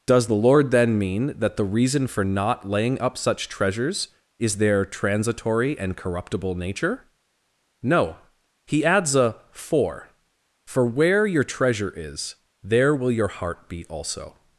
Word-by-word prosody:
"Does 125 -2 +5
the 110 - 0
Lord 130 +5 +5
then 120 -3 +5
mean 105 +9 -2
that 105 -2 -1
the 110 - 0
reason 125 +7 +1
for 105 -3 -2
not 100 +2 -1
laying 110 +6 0
up 125 +2 -2
such - - -1
treasures 130 - -2 0.3
is 110 -3 -1
their 100 -2 +3
transitory 115 +5 -1
and 95 -2 -5
corruptible 90 +1 -5
nature?" 95 +3 -4 0.7
"No. - - +2 0.5
He 150 +1 0
adds 165 -4 +4
a 120 -5 +2
For: - - -2 0.6
'For 125 -2 +1
where 170 - +4
your 160 -10 +2
treasure 115 -7 -1
is, 75 -3 -8 0.3
there 125 +9 +4
will 125 -2 0
your 110 -3 +1
heart 85 -1 -8
be 85 -2 -12
also.'" - - -8
115 Hz, 150 wpm, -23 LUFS, 100-130 Hz, 0.7 s, Does